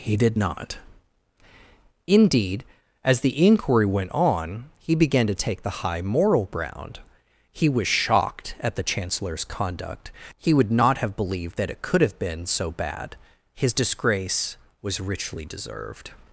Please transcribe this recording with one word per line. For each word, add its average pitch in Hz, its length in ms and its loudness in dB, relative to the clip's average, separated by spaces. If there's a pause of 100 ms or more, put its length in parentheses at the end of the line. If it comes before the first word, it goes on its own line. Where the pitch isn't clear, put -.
He 107 140 0
did 113 220 4
not. - 420 -4 (1300)
Indeed, 131 560 4 (400)
as 131 160 2
the 139 260 2
inquiry 139 400 6
went 98 280 0
on, 113 540 -2 (120)
he 160 160 0
began 135 320 4
to 101 80 0
take - 280 -4
the - 200 -6
high 85 200 -2
moral 131 420 2
ground; - 560 -8 (500)
he - 180 0
was 117 200 0
shocked - 720 0
at - 160 -4
the - 100 -4
Chancellor's 87 560 -4
conduct; 87 680 -8 (260)
he 165 140 2
would 123 180 6
not 120 280 4
have 104 180 -4
believed 90 400 -4
that 101 140 -2
it - 120 -10
could - 180 0
have 117 160 2
been 82 300 -6
so 85 240 -4
bad; - 460 -8 (400)
his 123 160 0
disgrace - 840 -2 (260)
was 101 180 -6
richly 92 440 -6
deserved. - 680 -12 (200)